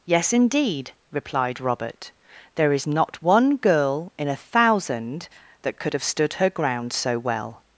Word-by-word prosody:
"Yes, 170 +4 +3
indeed," 240 - +2 0.2
replied 130 -4 -3
Robert; 120 -3 -5 0.4
"there 150 -3 +3
is 140 +1 -2
not 155 +2 -1
one 230 - +5
girl 160 - +1
in 145 -2 -4
a 140 - -2
thousand 165 - +1 0.3
that - - -5
could - - -4
have - - -3
stood 150 -1 0
her 190 0 +3
ground 125 -9 -3
so 120 -2 -1
well. 115 -2 -5
150 Hz, 155 wpm, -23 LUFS, 125-190 Hz, 0.4 s, one